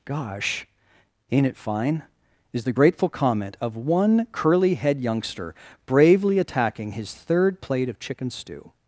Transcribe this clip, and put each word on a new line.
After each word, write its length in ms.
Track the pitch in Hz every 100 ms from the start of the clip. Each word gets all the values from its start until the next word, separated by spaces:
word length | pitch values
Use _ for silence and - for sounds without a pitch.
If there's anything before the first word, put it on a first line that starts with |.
"Gosh! 600 | - 147 113 98 - - - _ _ _ _ _ _
ain't 140 | 127
it 120 | 135 -
fine?" 460 | - 107 123 160 - _ _ _ _
is 100 | 123
the 100 | 113
grateful 380 | 117 151 - 175
comment 480 | - 135 110 101 -
of 160 | 120 110
one 500 | 131 170 208 226 233
curly 440 | - 151 180 185
head 260 | 147 143 143
youngster, 540 | 123 113 - - 82 - - - -
bravely 520 | 131 160 190 202 196
attacking 540 | 180 135 113 - 107
his 200 | 104 104
third 480 | - - 170 190 185
plate 280 | - 131 127
of 100 | 104
chicken 320 | - 131 127
stew. 400 | - - 73 - _